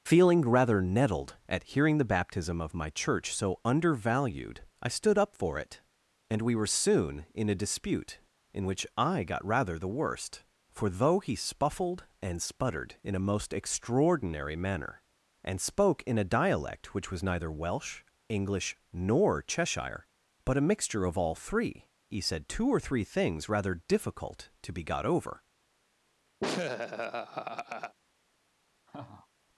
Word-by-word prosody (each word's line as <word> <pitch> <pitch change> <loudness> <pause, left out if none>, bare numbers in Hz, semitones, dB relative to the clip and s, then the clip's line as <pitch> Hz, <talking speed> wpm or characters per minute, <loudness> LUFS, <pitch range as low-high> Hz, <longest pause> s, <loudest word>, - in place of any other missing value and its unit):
Feeling 175 +1 +9
rather 120 -5 +5
nettled 95 - +1
at - - -2
hearing 150 +3 +4
the 140 - +4
baptism 90 -3 -1
of 80 -1 -6
my 80 -3 -4
church 75 - -1
so 95 -2 -1
undervalued, 125 - +1 0.2
I 120 - -2
stood 210 - +3
up 205 0 +3
for - - -2
it, - - -9 0.5
and 110 0 0
we 120 +1 +2
were 105 -1 0
soon 80 - +3
in 110 -1 -1
a 100 - +3
dispute, 105 +1 -3 0.3
in 100 - -4
which 95 0 -2
I - - +2
got - - -5
rather 85 -2 +1
the 95 - -5
worst, - - -4 0.3
for 105 - -2
though 140 - +4
he 205 - -4
spuffled 180 +5 -1 0.2
and 85 -3 -5
sputtered - - -3
in 100 - -4
a 95 +2 0
most 105 0 -1
extraordinary 120 - +1
manner, 95 +3 -5 0.4
and 95 0 -4
spoke 200 -5 +3
in 125 -3 0
a 105 - +2
dialect 90 - 0
which - - -5
was 95 -1 -6
neither 85 -3 -2
Welsh, 85 +3 -5 0.3
English, 100 -3 -2 0.2
nor 90 +6 +3
Cheshire, - - -2 0.4
but 130 +1 +2
a 140 +2 +4
mixture 135 - +1
of 90 0 -2
all 85 -3 +1
three, - - -3 0.2
he - - -5
said 80 -2 -2
two 225 +4 0
or 280 - +4
three 125 -8 -2
things 80 -3 -1
rather 100 -5 -1
difficult - - -2
to - - -9
be - - -7
got - - -3
over. - - -1
105 Hz, 145 wpm, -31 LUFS, 90-140 Hz, 0.5 s, Feeling